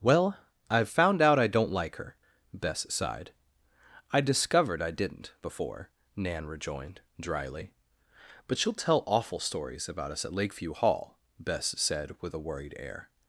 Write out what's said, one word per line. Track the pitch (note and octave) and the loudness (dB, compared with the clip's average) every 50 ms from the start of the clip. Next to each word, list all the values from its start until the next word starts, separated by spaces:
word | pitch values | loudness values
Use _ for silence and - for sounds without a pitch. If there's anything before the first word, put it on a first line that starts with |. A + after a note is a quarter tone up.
"Well, | G2 A#2 C#3+ E3+ F3+ G3+ G3+ - _ _ _ _ _ | 8 8 6 8 6 2 0 -4 _ _ _ _ _
I've | _ A2+ A#2 A2 | _ 2 2 2
found | - - - E3+ F#3+ G3+ E3 | 4 4 6 6 6 6 6
out | D3+ D3+ D3 C3+ | 6 8 8 6
I | A#2+ | 6
don't | G#2+ G2+ A2+ A2+ - F#2 | 4 4 4 2 4 0
like | F#2 E2 - - | -2 -2 -4 -6
her," | - - - - _ _ _ _ _ _ _ - | -12 -14 -14 -16 _ _ _ _ _ _ _ -10
Bess | F#2 - D#2+ D#2 - - - | -4 -4 -4 -2 -4 -6 -6
sighed. | - - F2+ B1+ A1 A1 - - _ _ _ _ _ _ _ _ _ _ _ - - - _ _ - | -4 -4 -2 -4 -4 -8 -10 -16 _ _ _ _ _ _ _ _ _ _ _ -20 -20 -20 _ _ 2
"I | C#3+ | 2
discovered | C#3+ C3 C3 - - - - E3+ E3 A#2+ E2+ D#2 | 4 4 2 2 2 4 4 4 4 4 0 -2
I | E2 E2 | -2 -4
didn't, | E2 - G2+ E2+ D2 - - - _ _ | 0 -2 -2 -2 -2 -10 -18 -20 _ _
before," | - E2 - - F2 B1+ G1+ - - _ _ _ _ _ _ | -10 -10 -6 -6 -6 -6 -6 -12 -14 _ _ _ _ _ _
Nan | G#2 F#2+ F2+ E2+ D#2+ D#2 | -4 -4 -4 -4 -4 -6
rejoined, | D2+ D#2+ D2+ - E2 D2 C2+ C2+ D#2+ F#2+ - _ _ _ - | -8 -10 -8 -6 -6 -6 -6 -8 -12 -14 -18 _ _ _ -12
dryly. | - E2 D#2+ D2 C#2+ C2 C2+ D#2 - - _ _ _ _ _ _ _ _ _ - - - - - _ | -6 -4 -4 -4 -4 -6 -8 -10 -12 -12 _ _ _ _ _ _ _ _ _ -20 -20 -20 -20 -20 _
"But | - B2+ - | -6 -2 0
she'll | - A3 G#3+ | 0 -2 -2
tell | - - - D#3+ C#3 - | -2 2 2 2 2 2
awful | - G#2 A#2 - - - E2 | 2 0 0 0 -2 -8 -6
stories | - - - F2 D2 C2 B1 - - - | -6 -4 -4 -6 -6 -6 -8 -10 -10 -8
about | - - C#2+ C#2+ | -6 -6 -6 -6
us | D2+ - | -6 -6
at | - - F2 | -8 -4 -2
Lakeview | F#2+ G2+ G2+ - - F2+ E2 D2+ | -2 -2 -2 -4 -6 -8 -8 -2
Hall," | - - A2 D#2 - - - _ _ _ _ _ - | 2 2 2 2 2 -4 -14 _ _ _ _ _ -10
Bess | - - E2+ E2 - - - | -6 -4 -4 -2 -4 -6 -4
said | - - - E2 D2+ D2 - D#2+ _ | -2 -2 -2 -2 -2 -4 -8 -10 _
with | - E2+ D#2+ | -10 -8 -8
a | D#2+ | -6
worried | D2+ D#2+ D2+ C#2 C#2+ C#2+ - | -6 -6 -6 -6 -8 -10 -12
air. | - - - - - - _ _ _ _ | -10 -10 -10 -12 -12 -16 _ _ _ _